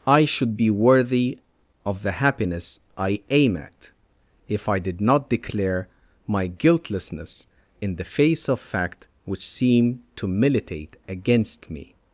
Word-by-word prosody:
I 145 +3 +7
should 130 -7 -1
be 110 0 +3
worthy 125 +3 +4 0.5
of 100 -1 -4
the 100 - -1
happiness 90 -12 -1 0.2
I 100 +2 -2
aim 140 -7 +5
at, 70 - -17 0.6
if 105 0 -4
I 100 -3 +2
did 90 -1 -6
not 135 +6 +3
declare 95 -6 -2 0.4
my 100 -3 -1
guiltlessness 110 - -1 0.3
in 100 -3 -4
the - - -7
face 155 +2 +1
of - - +1
fact - - -5 0.2
which 95 0 -5
seem 120 -1 +3
to 105 - -5
militate 95 - -1
against 105 +5 0
me." - - -13
105 Hz, 140 wpm, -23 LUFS, 95-130 Hz, 0.6 s, I